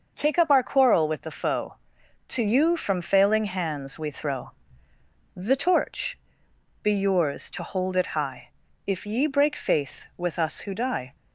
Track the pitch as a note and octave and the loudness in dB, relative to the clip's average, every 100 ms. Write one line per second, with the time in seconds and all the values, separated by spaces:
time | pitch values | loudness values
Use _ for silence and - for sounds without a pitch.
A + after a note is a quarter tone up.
0 | _ - D4+ D4+ E4 C4+ B3 C#4 C4 F#3+ | _ -2 0 2 4 4 4 4 6 6
1 | D#3 D#3 D#3+ - D#3+ C3 A2 - _ _ | 2 -2 -4 -4 -2 0 -4 -12 _ _
2 | _ - - - G#3 A#3+ E4 E4+ - F#3 | _ -20 -6 -2 2 2 2 0 -2 -2
3 | E3+ G3 G3+ G#3+ G#3 F#3 E3 D3 C#3 - | 2 4 4 2 0 -2 -2 -4 -6 -6
4 | D#3 - D3 C3+ A#2+ _ _ - _ _ | -6 -4 -4 -4 -8 _ _ -20 _ _
5 | _ _ _ - F#3+ C4 - E4+ - - | _ _ _ -10 0 2 4 2 0 -6
6 | - - _ _ _ _ _ _ G#3+ G3+ | -8 -8 _ _ _ _ _ _ -2 0
7 | G3 F#3 D3+ C#3+ - - - F#3 F#3 F#3 | 2 2 0 -2 -4 -4 -6 -4 0 -2
8 | F3 D#3 C#3+ B2+ - _ _ _ - F#3 | -2 -2 -4 -6 -18 _ _ _ -6 -4
9 | G3+ A3+ D4 C#4 D4 - - D#3+ C#3 - | -2 -2 0 2 0 0 0 0 0 -12
10 | - - F3 F3+ D#3+ - - F#3+ B3+ F3 | -18 -6 -4 -2 -2 -2 -4 -4 -4 -4
11 | B2+ _ _ | -8 _ _